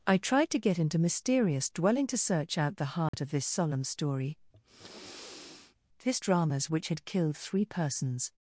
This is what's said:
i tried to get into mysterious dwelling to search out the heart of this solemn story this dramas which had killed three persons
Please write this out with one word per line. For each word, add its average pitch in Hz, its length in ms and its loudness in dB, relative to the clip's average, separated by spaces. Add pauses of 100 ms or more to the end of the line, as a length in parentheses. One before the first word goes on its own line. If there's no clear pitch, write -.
i 190 100 6
tried 277 320 2
to 269 100 0
get 185 200 2
into 160 180 2
mysterious 170 720 2
dwelling 233 380 2
to 247 100 -4
search 160 400 0
out 147 200 0
the 139 200 -4
heart 160 240 -2
of 139 80 -4
this 143 160 -2
solemn 143 380 -2
story 139 540 -4 (1700)
this 254 160 0
dramas 160 520 2
which 160 180 0
had - 180 -4
killed 160 300 0
three - 280 -2
persons 135 680 -2 (200)